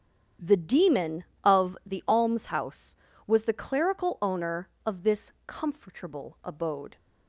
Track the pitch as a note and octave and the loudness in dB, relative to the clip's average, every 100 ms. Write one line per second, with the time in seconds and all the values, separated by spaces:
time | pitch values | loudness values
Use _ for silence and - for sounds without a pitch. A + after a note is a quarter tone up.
0 | _ _ _ _ E3+ G3 D#3+ C4 F#4+ A3+ | _ _ _ _ 2 2 4 4 6 4
1 | D#3+ D#3+ - _ G#3 F#3+ F#3 F#3 - F#3+ | 0 -6 -10 _ 4 6 4 -4 -10 -6
2 | - A3+ A#3 A3+ - D#3 C3 - - - | 2 2 2 0 -2 -4 -4 -8 -10 -10
3 | _ _ - A3 A3+ A3 - C4+ F4 F#4+ | _ _ 0 2 2 -4 -4 0 0 0
4 | F4+ - G3+ F#3 E3+ E3+ F#3+ _ - F#3 | -4 -2 -2 -2 -2 -4 -8 _ -8 -2
5 | G3 G#3 - _ - - D4+ - - - | 0 0 -6 _ -18 -6 -6 -6 -16 -14
6 | E3+ C#3+ C3 - - D3+ E3 C#3+ - - | -12 -10 -12 -12 -12 -4 -4 -4 -10 -16
7 | _ _ | _ _